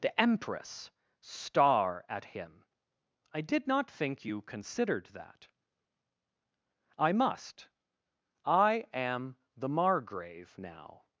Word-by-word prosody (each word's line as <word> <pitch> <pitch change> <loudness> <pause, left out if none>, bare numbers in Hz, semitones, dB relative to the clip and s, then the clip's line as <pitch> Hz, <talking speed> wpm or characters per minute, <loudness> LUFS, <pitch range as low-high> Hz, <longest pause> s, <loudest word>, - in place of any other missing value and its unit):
The - - -1
Empress 225 -2 0 0.3
star 95 - +3
at - - -7
him." - - -13 0.7
I 155 - -3
did 280 - -1
not 270 0 +2
think 140 -4 -5
you 105 -1 -5
considered 105 - -3
that."" - - -18 1.5
I 155 +2 +4
must. 260 +5 -1 0.7
I 215 +5 +5
am 130 0 -3 0.2
the 130 - -5
Margrave 115 - -1
now." 85 -5 -16
140 Hz, 100 wpm, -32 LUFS, -, 1.5 s, I